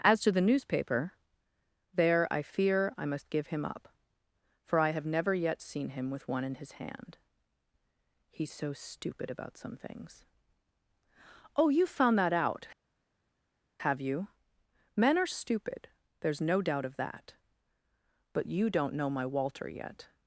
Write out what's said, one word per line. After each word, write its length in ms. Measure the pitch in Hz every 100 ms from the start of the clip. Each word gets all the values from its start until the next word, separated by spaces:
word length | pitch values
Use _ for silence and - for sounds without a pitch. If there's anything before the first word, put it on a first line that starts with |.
As 160 | 196 220
to 100 | 220
the 100 | 185
newspaper, 720 | 190 277 - 143 143 120 165 _ _ _ _ _ _ _ _
there 340 | - 170 170 170
I 100 | 151
fear 500 | 147 - 196 190 196 -
I 80 |
must 240 | 147 143 -
give 180 | 151 147
him 160 | 151
up, 240 | 147 - - _ _ _ _ _ _ _
for 160 | _ 165
I 100 | 156
have 160 | 160
never 300 | 156 160 180
yet 260 | 190 165 160
seen 280 | - 147 139
him 200 | 135 131
with 180 | 139 -
one 160 | 131
in 120 | 131
his 180 | 135 165
hand. 440 | - - - - - _ _ _ _ _ _ _ _ _ _ _
He's 200 | - 156
so 220 | - 147
stupid 560 | 143 - - - - -
about 280 | - - -
some 180 | -
things!" 500 | - - - 160 - _ _ _ _ _ _ _ _ _ _ - - -
"Oh, 140 | - 311
you've 260 | 285 370
found 220 | - 247 220
that 160 | 175
out! 320 | 170 143 - - - _ _ _ _ _ _ _ _ _ _ 151
have 140 | 139
you? 260 | 135 143 202 _ _ _ _ _ _ -
Men 200 | 240 339
are 120 | 370
stupid; 580 | - - 226 - - - _ _ _
there's 220 | 160 147
no 180 | 160 190
doubt 240 | 175 143
of 140 | 131 135
that. 380 | 131 - - _ _ _ _ _ _ _ _ _ _
But 120 | 160 -
you 220 | 170 220
don't 260 | 180 143
know 140 | 143 143
my 180 | 139 131
Walter 440 | 139 135 - -
yet." 400 | 78 - - - _